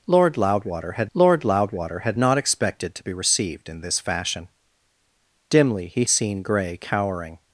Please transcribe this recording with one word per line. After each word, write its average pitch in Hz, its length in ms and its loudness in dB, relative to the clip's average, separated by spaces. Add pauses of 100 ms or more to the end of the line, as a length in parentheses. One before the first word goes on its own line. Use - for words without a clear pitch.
Lord 180 300 4
Loudwater 95 560 -2
had 107 220 -4
lord 175 300 6
Loudwater 95 560 0
had 113 180 -2
not 127 200 4
expected 95 560 -4
to - 100 -16
be 98 100 -8
received 90 560 -2
in 82 100 -12
this 85 200 -4
fashion; 87 480 -4 (1000)
dimly 117 380 4
he 120 200 0
seen 101 360 -2
Grey 95 340 -2
cowering. 90 600 -4 (160)